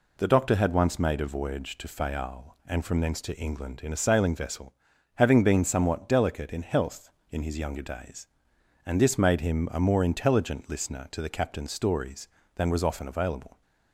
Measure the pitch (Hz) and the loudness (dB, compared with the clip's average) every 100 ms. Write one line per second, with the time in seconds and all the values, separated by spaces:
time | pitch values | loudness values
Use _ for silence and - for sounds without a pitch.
0 | _ - 95 131 - 101 98 87 87 - | _ -4 2 2 4 2 4 4 2 2
1 | 80 73 71 69 69 69 65 - - - | 0 0 -4 -4 -6 -8 -10 -12 -14 -6
2 | 71 69 64 64 67 _ - 87 - 85 | -4 -4 -8 -12 -20 _ -4 -4 0 0
3 | 80 80 - 71 78 73 65 64 76 78 | 0 -2 -8 -6 -6 -6 -10 -10 -8 -4
4 | - 110 92 80 71 - 67 _ _ _ | 2 4 4 0 -6 -10 -14 _ _ _
5 | _ - 120 131 104 98 90 98 87 80 | _ 2 6 6 6 4 2 2 2 0
6 | - 131 101 - - 85 85 147 85 - | 0 2 2 -2 -8 -8 -2 -2 -2 -8
7 | - _ _ 82 76 76 73 69 69 67 | -20 _ _ -6 -4 -4 -6 -6 -10 -12
8 | - - - _ _ _ _ _ - 87 | -12 -18 -20 _ _ _ _ _ -2 4
9 | 131 117 95 85 85 80 82 80 92 98 | 4 6 4 4 2 0 0 2 2 4
10 | 87 80 135 123 - 71 - 73 - 67 | 2 2 4 2 2 -8 -8 -8 -8 -10
11 | 67 - 78 - 82 - 71 - 107 82 | -10 -8 -8 -4 -6 -6 -8 -2 0 0
12 | 65 67 - _ _ - 87 85 85 - | -4 -12 -20 _ _ -2 0 2 0 -2
13 | 69 78 92 69 - _ _ _ _ | -8 -4 -2 -4 -10 _ _ _ _